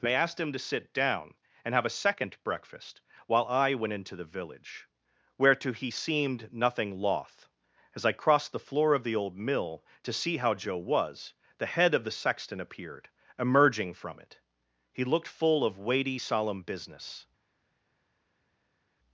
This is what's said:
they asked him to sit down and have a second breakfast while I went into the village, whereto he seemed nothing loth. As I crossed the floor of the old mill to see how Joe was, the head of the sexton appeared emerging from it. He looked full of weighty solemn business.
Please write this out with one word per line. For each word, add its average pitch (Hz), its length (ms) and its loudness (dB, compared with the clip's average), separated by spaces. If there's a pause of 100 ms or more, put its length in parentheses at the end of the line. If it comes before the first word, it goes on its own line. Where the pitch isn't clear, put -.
they 120 120 0
asked 156 260 0
him 156 140 -2
to 131 60 -4
sit - 340 -6
down 107 400 0 (300)
and 117 100 -2
have 123 120 2
a 117 40 2
second - 540 -2
breakfast - 580 -6 (260)
while 117 180 4
I 135 280 2
went 110 200 -2
into 101 220 -8
the 87 80 -8
village, 82 640 -12 (500)
whereto 135 360 4
he 123 180 -6
seemed 135 600 -2
nothing 113 480 -2
loth. 95 480 -2 (480)
As 120 100 -8
I 110 60 4
crossed 147 400 2
the 113 80 -6
floor 151 340 2
of 131 100 2
the 113 120 0
old 98 220 -2
mill 101 460 -2 (200)
to 156 100 -6
see 170 240 -4
how 120 160 2
Joe 95 240 -4
was, 90 560 -2 (240)
the 117 80 -4
head 170 280 2
of 127 100 0
the 113 80 -6
sexton - 480 -4
appeared 82 500 -12 (300)
emerging 127 540 4
from - 260 -12
it. - 200 -20 (540)
He 127 100 -4
looked 156 240 0
full 156 380 2
of 98 140 0
weighty 131 400 0
solemn 107 460 0
business. - 640 -12 (1900)